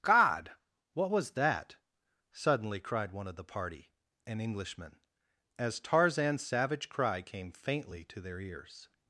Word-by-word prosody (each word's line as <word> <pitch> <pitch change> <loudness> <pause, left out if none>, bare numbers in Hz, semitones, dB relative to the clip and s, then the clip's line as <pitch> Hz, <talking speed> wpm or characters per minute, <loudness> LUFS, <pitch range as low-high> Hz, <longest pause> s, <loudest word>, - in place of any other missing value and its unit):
"God! - - +7 0.4
What 190 +4 0
was 205 -3 +2
that?" - - +1 0.5
suddenly 105 -2 +1
cried 105 0 -3
one 100 0 -8
of 90 - -10
the - - -12
party, - - -8 0.3
an 110 -2 -6
Englishman, 105 -4 -7 0.6
as 120 -1 -1
Tarzan's 150 -1 +4
savage 140 +2 0
cry 110 -9 0
came 90 -1 -11
faintly 135 - -4
to 105 - -14
their 90 -1 -9
ears. 95 -2 -12
110 Hz, 140 wpm, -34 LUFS, 95-145 Hz, 0.6 s, God